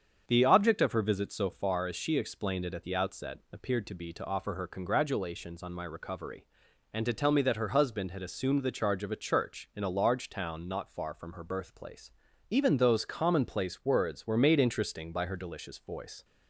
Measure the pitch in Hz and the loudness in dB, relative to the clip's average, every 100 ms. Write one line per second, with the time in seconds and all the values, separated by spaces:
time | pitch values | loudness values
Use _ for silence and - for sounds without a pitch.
0 | _ _ _ 120 123 196 214 - 139 113 | _ _ _ 4 8 8 8 4 4 4
1 | 104 98 101 - 98 - 98 90 90 90 | 2 0 0 -2 -2 0 0 2 0 -4
2 | - 151 - - 101 92 90 85 87 90 | 0 0 -2 -4 -2 0 -2 -4 -2 0
3 | 95 - 69 69 _ - - 123 104 90 | 0 -4 -10 -10 _ -12 -2 -2 -2 -8
4 | 85 82 - 95 104 87 90 - 90 113 | -8 -8 -4 -4 -2 -4 -6 -6 0 0
5 | 151 123 90 85 87 85 90 87 87 80 | 2 -2 -4 -6 -10 -10 -8 -8 -8 -8
6 | - 92 80 50 _ _ _ _ _ 110 | -8 -8 -8 -10 _ _ _ _ _ -4
7 | 117 110 143 147 127 110 104 131 139 107 | -4 0 2 2 2 0 0 2 2 -2
8 | 95 92 90 - 135 139 131 - 104 98 | -6 -6 -10 -2 0 2 0 0 0 0
9 | 98 107 - 139 - - - - 98 92 | -2 -6 0 0 0 -10 -12 -4 -2 2
10 | 107 127 - - 85 80 87 95 - - | 2 2 -4 -6 -6 -6 -4 -6 -6 -6
11 | 78 78 82 87 82 95 92 - - - | -6 -6 -12 -12 -6 -6 -6 -14 -14 -14
12 | - _ _ _ _ 233 269 131 123 113 | -20 _ _ _ _ 0 2 4 6 4
13 | - - 165 170 120 107 92 - 135 123 | 0 -2 2 2 2 -2 -4 -2 0 2
14 | 87 78 - 110 143 156 127 - 104 - | 2 -4 0 4 6 6 4 2 -4 -4
15 | 82 87 90 95 87 80 - - - 80 | -6 -4 -2 -4 -6 -8 -12 -14 -10 -8
16 | - - _ _ | -10 -16 _ _